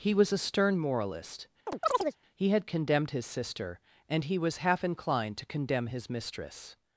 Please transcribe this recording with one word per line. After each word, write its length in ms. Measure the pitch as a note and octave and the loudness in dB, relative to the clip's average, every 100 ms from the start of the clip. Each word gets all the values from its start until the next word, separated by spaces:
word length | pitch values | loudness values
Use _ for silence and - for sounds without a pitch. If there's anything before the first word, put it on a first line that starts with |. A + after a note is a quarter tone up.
He 140 | G#3 | 4
was 180 | G3+ G3+ | 6 6
a 60 | G3 | 4
stern 400 | - - G3+ F#3+ | 0 2 4 4
moralist; 680 | D3+ B2 G2+ E2 - - - _ - D4+ D#5 C#5 D#4 - _ _ | 2 0 0 -4 -10 -14 -16 _ -8 -2 0 0 0 -4 _ _
he 140 | G3 | 2
had 160 | G#3+ - | 2 2
condemned 440 | E3 D#3 D3 D3 | -2 2 2 2
his 160 | C3 - | -4 -4
sister 540 | - A#2+ - F#2 F2 _ _ _ | -6 -6 -6 -8 -8 _ _ _
and 160 | D#3+ | -2
he 160 | D3 F#3 | 0 0
was 240 | E3 - | 0 0
half 220 | F3+ F3+ | 2 2
inclined 520 | F3+ E3+ - C3 G#2+ G#2 | 0 -2 0 0 0 -6
to 140 | - | -6
condemn 340 | D3+ C3+ C3 A#2 | -4 0 0 0
his 220 | B2+ - | -6 -6
mistress. 680 | A#2+ - - C#2+ - - - _ | -6 -6 -8 -10 -12 -18 -20 _